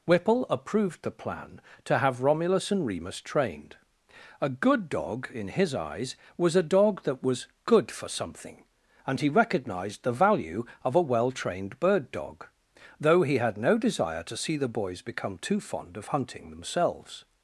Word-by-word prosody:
Whipple 200 +9 +4
approved 200 -6 -1
the - - -4
plan - - -10 0.2
to - - +3
have 130 -1 +1
Romulus 170 +7 +2
and 195 -9 +1
Remus 95 -5 -6
trained. 75 0 -3 0.6
A 145 - +1
good 195 - +2
dog, 120 -1 -5
in 110 -6 -8
his 190 - +1
eyes, 105 - -5 0.2
was 175 0 +2
a 190 - +6
dog 195 +4 +4
that 140 -4 -2
was 130 0 -1 0.2
good - - +5
for - - -9
something, - - -8 0.4
and 135 0 -2
he 145 - +3
recognized 115 - +1
the 125 - 0
value 165 - +3 0.2
of 130 - -1
a 175 -1 +5
well 120 0 +2
trained 100 -6 -6
bird 190 +2 +3
dog - - -10 0.5
though 165 +4 +6
he 145 -6 +3
had 115 -4 0
no 185 - +4
desire 230 -3 -1
to - - -10
see 160 -2 -2
the 140 -2 -1
boys 95 -6 -5
become 100 -5 -6
too 200 - -1
fond - - -9
of - - -11
hunting 80 - -4
themselves. 85 +2 -3
140 Hz, 170 wpm, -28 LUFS, 115-185 Hz, 0.6 s, a